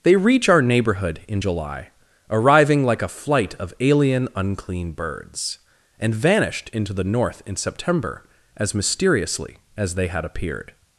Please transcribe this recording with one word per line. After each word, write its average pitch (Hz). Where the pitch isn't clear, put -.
They 175
reach 233
our 170
neighborhood 110
in 101
July, 78
arriving 139
like 113
a 104
flight 131
of -
alien 131
unclean 92
birds, 73
and 110
vanished 151
into 101
the 92
north 104
in 98
September -
as -
mysteriously 104
as 92
they 92
had 85
appeared. 80